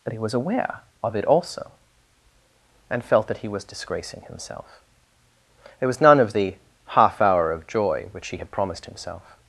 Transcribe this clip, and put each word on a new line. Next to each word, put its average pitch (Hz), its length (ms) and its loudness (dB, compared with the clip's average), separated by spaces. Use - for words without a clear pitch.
But 117 100 -8
he 113 60 -10
was 110 140 -4
aware 156 480 -4
of 110 120 -4
it 101 100 -2
also, - 460 0
and 123 140 -4
felt 110 240 2
that 110 100 -6
he - 100 -10
was 101 160 -6
disgracing - 640 -10
himself. - 540 -16
There 131 80 0
was 127 140 -2
none 147 180 10
of 110 140 2
the 95 220 0
half 110 340 4
hour 90 300 4
of 82 160 -8
joy 98 440 -2
which - 180 -14
he - 80 -10
had - 160 -14
promised 95 340 -6
himself. - 500 -16